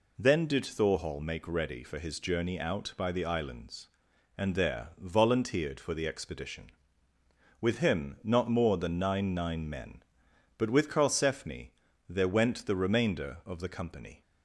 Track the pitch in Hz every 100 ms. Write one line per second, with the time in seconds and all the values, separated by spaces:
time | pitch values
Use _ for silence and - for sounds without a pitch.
0 | _ - 113 156 156 139 - - 104 92
1 | 80 71 78 82 85 85 76 62 62 76
2 | 80 71 - 87 87 90 80 101 - -
3 | 92 90 82 85 71 60 60 - - _
4 | _ _ _ - 98 92 82 58 - -
5 | 90 101 113 123 123 95 73 67 - 80
6 | 80 - - 71 65 - 50 _ _ _
7 | _ _ _ _ _ _ 117 113 160 95
8 | 71 67 107 120 113 117 117 92 87 85
9 | 95 98 98 87 85 82 78 69 55 -
10 | _ _ _ _ _ - 110 131 151 156
11 | 139 - 139 127 78 62 60 _ _ _
12 | - 92 92 107 120 113 - 95 95 113
13 | 113 80 69 73 - 85 90 - 85 -
14 | 55 - _ _